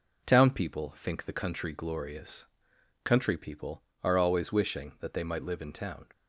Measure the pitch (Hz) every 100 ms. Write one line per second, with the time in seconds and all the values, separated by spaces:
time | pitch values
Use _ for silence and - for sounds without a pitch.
0 | _ _ - 127 131 - 82 76 76 -
1 | - 82 - - 92 82 82 76 82 80
2 | 73 76 - - - _ _ _ _ _
3 | - 123 - 85 - 73 71 76 _ _
4 | 92 92 90 90 82 104 95 - 65 -
5 | 85 90 82 82 82 87 76 - 101 76
6 | - _